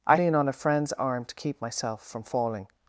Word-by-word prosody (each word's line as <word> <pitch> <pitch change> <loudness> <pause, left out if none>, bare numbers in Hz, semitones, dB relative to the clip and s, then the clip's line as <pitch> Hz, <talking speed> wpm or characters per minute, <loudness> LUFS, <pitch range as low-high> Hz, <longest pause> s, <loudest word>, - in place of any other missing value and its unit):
I 150 - +10
lean 170 -1 +4
on 145 -2 +4
a 135 - 0
friend's 150 0 +1
arm 125 -2 -2
to - - -11
keep 150 -3 -5
myself 115 -1 -4
from 115 -2 -10
falling. 115 -5 -2
130 Hz, 230 wpm, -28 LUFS, 115-150 Hz, -, I